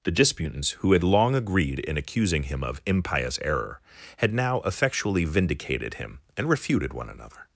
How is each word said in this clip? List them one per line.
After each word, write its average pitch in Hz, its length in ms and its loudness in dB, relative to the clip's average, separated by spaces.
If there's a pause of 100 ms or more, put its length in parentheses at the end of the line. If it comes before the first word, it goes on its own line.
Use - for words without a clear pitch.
The - 80 0
disputants 80 600 2
who 95 220 2
had 87 100 6
long 104 320 4
agreed 92 440 0
in 78 160 -4
accusing 80 480 0
him 67 200 -4
of 62 220 -6
impious 80 580 0
error 69 380 -4 (360)
had 110 160 2
now 127 280 0
effectually 101 640 0
vindicated 76 720 -2
him, - 240 -12 (160)
and 135 140 -2
refuted 98 420 0
one 60 180 -8
another. 55 460 -18